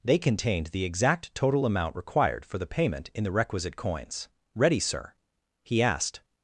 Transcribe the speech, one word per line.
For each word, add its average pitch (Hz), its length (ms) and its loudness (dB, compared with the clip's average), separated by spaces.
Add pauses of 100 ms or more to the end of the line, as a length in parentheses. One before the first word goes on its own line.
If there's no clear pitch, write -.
They 135 140 4
contained 104 500 2
the 95 180 -2
exact 117 500 0
total 139 300 2
amount 95 320 0
required 87 500 0
for - 120 -8
the 90 80 -4
payment 95 480 -2
in 110 100 -2
the 98 80 -2
requisite 92 440 -2
coins. - 540 -6 (260)
"Ready, 131 240 2
sir?" - 340 -6 (500)
he 113 180 0
asked. 110 400 -2 (220)